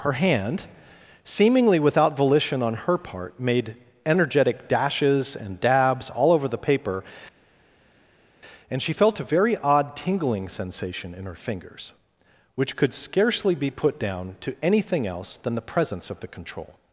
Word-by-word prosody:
Her 145 0 0
hand, 140 - 0 0.6
seemingly 220 -3 +5
without 150 +1 +3
volition 140 -1 +3
on 115 -1 -1
her 175 +10 0
part, 90 - -12
made 120 -3 -1 0.3
energetic 155 -7 +2
dashes 140 -1 +1
and 95 -5 -11
dabs 130 +2 +3
all 140 +7 +3
over 155 -5 +3
the - - -5
paper, 130 -10 -1 1.7
and 130 +1 -4
she 160 - -1
felt 210 +5 +3
a - - -4
very 205 +8 +2
odd 145 0 +2
tingling 145 - -2
sensation 90 -1 -8
in 95 +1 -13
her 90 -3 -11
fingers, - - -10 0.6
which 135 0 -2
could 145 -2 0
scarcely 190 +7 +1
be 140 -4 -3
put 145 +2 -2
down 95 -4 -6
to 95 - -7
anything 185 - +1
else 90 +1 -8
than 120 -2 -5
the 115 - -4
presence 115 - -3
of - - -10
the - - -12
control. - - -13
140 Hz, 150 wpm, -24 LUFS, 115-160 Hz, 1.7 s, seemingly